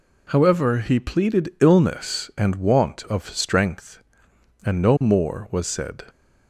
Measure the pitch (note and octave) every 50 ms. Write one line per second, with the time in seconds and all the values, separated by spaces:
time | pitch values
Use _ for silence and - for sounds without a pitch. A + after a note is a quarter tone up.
0 | _ _ _ _ _ - - C#3+ D3+ F3+ F3 F3 D3 A#2+ A#2+ A#2+ A2 - C3 A#2+
1 | - - - E3+ G3 A3 A3 F#3+ D#3 - _ _ C#3 D#3 F3 F#3 D3+ - - -
2 | - - - - - - _ - G#2+ G2 F#2 F#2+ F#2+ G2 B2 C3+ G#2+ D2 - -
3 | - - G#2+ F#2+ - - - - - - - F#2 G2+ F#2+ D#2+ - - - - -
4 | _ _ _ _ _ _ _ _ _ _ _ _ - G#2+ F#2+ F2 F2 G#2+ C3+ D3
5 | C3+ A2 G#2 F#2+ E2 D2+ - - G#2+ - - F2+ E2+ - - - C#2 - - -
6 | - - _ _ _ _ _ _ _